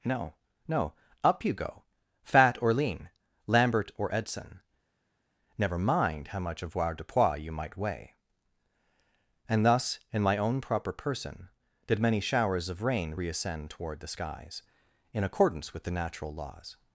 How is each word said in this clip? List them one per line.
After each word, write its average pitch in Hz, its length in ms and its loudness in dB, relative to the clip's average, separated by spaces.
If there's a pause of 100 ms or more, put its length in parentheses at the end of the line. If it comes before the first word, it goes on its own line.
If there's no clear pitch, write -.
No, 113 300 -4 (340)
no; 131 260 0 (300)
up 180 220 4
you 180 80 2
go: - 300 -8 (400)
fat 131 360 6
or 113 140 4
lean: 113 380 -2 (340)
Lambert 117 520 4
or 104 160 -2
Edson: - 480 -6 (960)
never 87 220 0
mind 95 500 0
how 98 120 -4
much 85 220 -4
avoirdupois 82 720 0
you 80 180 -8
might 78 240 -8
weigh. 90 380 -6 (1300)
And 110 160 4
thus, 120 340 4 (140)
in 107 80 0
my 101 160 4
own 113 240 0
proper 107 320 -2
person, 90 560 -8 (380)
did 107 120 0
many 110 220 2
showers 95 480 0
of 90 140 -8
rain 95 320 -2
reascend 80 580 -4
toward 78 300 -10
the 76 80 -12
skies, 76 540 -10 (500)
in 104 120 0
accordance 95 500 0
with - 100 -10
the 90 80 -4
natural 82 420 -6
laws. 76 440 -12 (160)